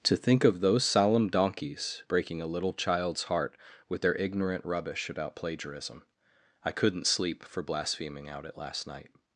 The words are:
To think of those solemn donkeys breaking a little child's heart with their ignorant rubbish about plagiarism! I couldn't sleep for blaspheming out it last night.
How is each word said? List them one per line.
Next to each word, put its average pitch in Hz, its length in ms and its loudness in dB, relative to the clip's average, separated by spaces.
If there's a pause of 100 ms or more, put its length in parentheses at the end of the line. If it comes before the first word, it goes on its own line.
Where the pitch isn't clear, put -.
To - 120 4
think 127 280 4
of 92 180 6
those 95 220 4
solemn 107 460 4
donkeys 92 760 -2
breaking 85 340 0
a 82 60 -6
little 90 260 -2
child's 87 520 -2
heart 82 300 -2 (340)
with 90 140 -4
their 90 140 2
ignorant 95 480 -2
rubbish 85 460 -4
about 76 260 -6
plagiarism! 73 680 -8 (600)
I 87 80 -2
couldn't 90 360 0
sleep 87 360 0
for - 200 -8
blaspheming 76 680 -6
out 71 160 -10
it - 120 -14
last - 280 -8
night. 71 240 -14 (280)